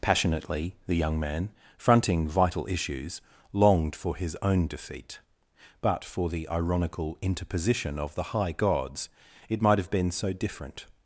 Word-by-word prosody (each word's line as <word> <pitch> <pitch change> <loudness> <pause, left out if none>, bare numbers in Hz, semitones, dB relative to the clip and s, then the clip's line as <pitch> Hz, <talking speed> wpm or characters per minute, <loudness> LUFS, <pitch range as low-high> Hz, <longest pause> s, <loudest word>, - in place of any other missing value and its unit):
Passionately 80 +2 +1
the 90 - +1
young 80 -1 +1
man, 80 +6 -3 0.3
fronting 100 -10 +5
vital 90 +3 +2
issues, 80 -4 -4 0.3
longed 100 -7 +5
for - - -4
his 85 -3 -4
own 95 -3 +3
defeat. - - -10 0.6
But - - +1
for 90 -2 -3
the 80 -1 -5
ironical 85 -1 -1
interposition 95 -1 -1
of 75 0 -5
the - - -4
high - - 0
gods, - - 0 0.4
it 110 0 -2
might 105 -1 +7
have 95 -1 -3
been 90 -3 +1
so 95 +2 -1
different. 95 - -7
90 Hz, 145 wpm, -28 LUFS, 80-95 Hz, 0.6 s, might